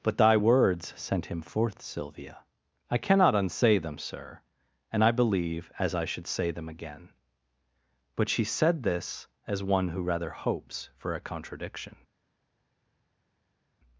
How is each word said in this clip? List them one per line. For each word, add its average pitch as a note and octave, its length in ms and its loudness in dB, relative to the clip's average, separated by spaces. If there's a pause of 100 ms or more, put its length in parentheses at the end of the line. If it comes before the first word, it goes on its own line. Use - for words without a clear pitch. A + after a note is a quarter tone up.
'But - 140 0
thy A2 180 8
words G#2+ 600 4
sent - 300 -4
him E2+ 140 -6
forth, A2 400 -2
Sylvia.' - 580 -10 (500)
'I B2 100 0
cannot F#3 360 4
unsay G2+ 440 4
them, D#2 180 -4
sir; C#2+ 440 -12 (500)
and G#2+ 120 2
I A2+ 80 6
believe F#2 680 0
as F2+ 160 0
I E2+ 120 -2
should - 220 -8
say E2+ 240 -2
them D#2+ 180 -8
again.' D#2+ 400 -12 (1040)
But A2 140 0
she - 140 0
said D#3 400 0
this F2 440 -4 (200)
as G2+ 160 -4
one F#2+ 260 2
who F2 140 -4
rather E2+ 280 -2
hopes - 640 -6
for E2+ 200 -6
a D#2 60 -6
contradiction. - 760 -10 (2000)